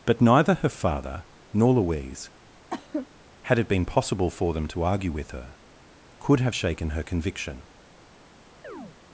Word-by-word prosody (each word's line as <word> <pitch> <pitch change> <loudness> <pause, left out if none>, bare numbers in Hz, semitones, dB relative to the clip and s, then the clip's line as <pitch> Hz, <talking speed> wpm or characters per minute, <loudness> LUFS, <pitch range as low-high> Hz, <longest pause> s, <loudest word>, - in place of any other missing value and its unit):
But 115 - +2
neither 145 +11 +7
her 155 -2 0
father 70 - -4 0.3
nor 115 +5 +5
Louise, 80 - -2 1.1
had 125 -2 +3
it 115 - -1
been 95 -3 +1
possible 95 -5 0
for 85 0 -2
them 80 -1 -4
to 85 +1 -4
argue 95 0 -1
with 75 -2 -8
her, 65 0 -14 0.6
could 145 -1 +4
have 125 -4 0
shaken 80 -2 -2
her 80 +1 -5
conviction. 85 -3 -6
90 Hz, 140 wpm, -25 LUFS, 80-120 Hz, 1.1 s, neither